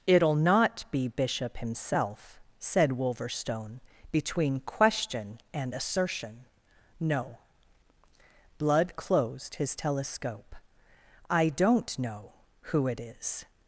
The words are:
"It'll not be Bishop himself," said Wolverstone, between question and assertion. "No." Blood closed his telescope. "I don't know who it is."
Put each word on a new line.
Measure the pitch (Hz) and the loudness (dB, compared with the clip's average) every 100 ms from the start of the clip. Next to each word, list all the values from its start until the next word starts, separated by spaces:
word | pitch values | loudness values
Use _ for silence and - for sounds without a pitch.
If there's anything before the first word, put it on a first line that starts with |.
| - | 6
"It'll | 180 165 | 6 6
not | 151 165 208 226 - - | 4 4 6 4 0 -4
be | 139 127 | -2 -2
Bishop | 127 127 - 123 - | 0 -2 -2 -6 -4
himself," | 117 113 - 170 104 104 - - - _ | -6 -6 -2 -2 -2 -6 -20 -20 -20 _
said | - 190 147 | -2 2 4
Wolverstone, | 127 131 120 120 - - 113 110 120 - _ - | 2 -2 -2 -8 -8 -6 -6 -8 -14 -18 _ -2
between | 160 - - 147 135 | -2 0 0 0 0
question | - - 220 - - 120 104 113 _ | -6 4 4 4 -6 -8 -8 -14 _
and | 151 131 | -6 -6
assertion. | 123 - 190 185 - 110 117 - _ _ _ _ - | -6 -4 -2 -2 -4 -10 -14 -20 _ _ _ _ -6
"No." | 160 139 120 113 _ _ _ _ _ _ _ _ _ _ _ _ | -2 -2 -4 -16 _ _ _ _ _ _ _ _ _ _ _ _
Blood | 151 151 180 - | 2 4 2 -4
closed | - 180 117 127 - - | 2 2 2 -6 -14 -4
his | 143 | -4
telescope. | - 151 139 139 - 127 107 - - _ _ _ _ _ - - | -2 -2 -2 -4 -6 -8 -8 -14 -18 _ _ _ _ _ -20 -2
"I | 170 160 | 2 2
don't | 143 190 240 - - | 4 4 4 2 -6
know | 123 104 98 _ _ _ | -6 -6 -16 _ _ _
who | - 156 131 | -2 0 0
it | 120 | -2
is." | 117 - - - - _ | -8 -10 -10 -10 -16 _